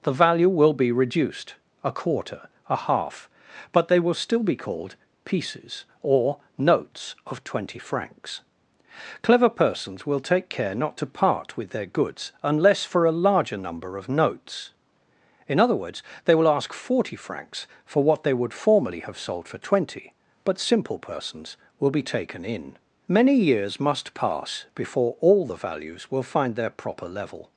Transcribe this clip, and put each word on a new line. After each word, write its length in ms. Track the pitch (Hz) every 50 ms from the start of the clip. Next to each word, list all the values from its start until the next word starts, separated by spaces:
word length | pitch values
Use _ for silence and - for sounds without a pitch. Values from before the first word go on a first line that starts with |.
| -
The 80 | 151
value 380 | 131 135 170 165 170 170 170 185
will 240 | 190 160 147 156 151
be 180 | 135 131 120
reduced 640 | 120 123 131 123 - 170 143 - - - - - - _ _ _ _ _ -
a 80 | 139
quarter, 560 | - - - 175 151 107 - - - - - - _ _ _
a 80 | - 131
half, 540 | - - - 139 107 80 69 - - - _ _ _ _ - - - - -
but 160 | - 175 170
they 120 | - 180 180
will 160 | 170 175 165
still 280 | - - - 226 240 226
be 120 | 190 135
called 400 | - - 107 90 82 85 90 - _ _ _ _ _ _
pieces 600 | - - 180 - - - - - - - - - _ _ _
or 380 | - 151 135 131 117 139 143 - _ _ _
notes 580 | - 135 160 160 - - _ _ - - - - _ _
of 160 | - 135 - _
twenty 340 | - - 113 98 - -
francs. 640 | 87 - - - 123 80 - - _ - - - - _ _ _ _ _ _ _ _ _ _ - - - - - -
Clever 280 | - - 240 247 240 226
persons 560 | - - 165 117 90 - - 104 95 98 -
will 140 | 147 143 139
take 300 | - - 180 185 - _
care 240 | - - 117 98 95
not 240 | 113 151 143 -
to 100 | - 147
part 500 | 131 _ - 196 185 117 85 - - -
with 140 | - 110 92
their 140 | - 110 101
goods 460 | 90 - 160 135 82 - - - - _ _ -
unless 420 | 143 151 151 170 202 196 - -
for 200 | - - 180 165
a 160 | 165 160 170
larger 360 | 175 196 202 180 139 - 113
number 400 | 98 92 90 85 85 85 92 92
of 120 | 98 95 -
notes 640 | 131 151 156 117 - - _ - - - - - _ _ _ _ _ _ _ _ _ _ _ _ _ _ _ -
in 100 | 139 160
other 220 | 226 247 196 113
words, 220 | 87 85 95 - - - - - _
they 100 | - 165
will 200 | 160 160 160 147
ask 180 | 139 - - -
forty 420 | - - - 254 254 - - -
francs 520 | - - - 90 71 - _ - - - _ - _ _
for 200 | _ - 147 139
what 200 | 151 156 - -
they 120 | 147 131
would 180 | 120 123 113 -
formerly 460 | - - 214 220 202 139 95 87 85
have 180 | - - 92
sold 300 | - - - 92 87 82
for 100 | - -
twenty; 560 | 104 - - 202 202 147 - - - - - _ _ _ _ _ _ _
but 140 | 196 185 -
simple 400 | - - 240 220 - - 98 82
persons 580 | - - 85 78 - - - 80 80 - - _ _ _ _ _
will 100 | 143 139
be 220 | 135 151 127 -
taken 340 | - 117 87 - - - 85
in. 320 | 107 117 90 71 67 - _ _ _ _ _ _
Many 280 | - 180 208 247 269 285
years 440 | 254 196 151 123 104 98 101 - -
must 340 | 135 147 147 - - - _
pass 540 | - 127 101 80 69 - - - - - _ _
before 420 | - - - - 139 123 117 - _
all 260 | - 170 202 202 170
the 160 | 120 90 -
values 500 | - 92 80 78 78 78 85 - - _
will 200 | 131 135 120 -
find 260 | - 160 135 123 110
their 180 | 117 117 110 _
proper 320 | - - 110 - - -
level. 380 | 87 90 104 95 85 - 82 82 _ _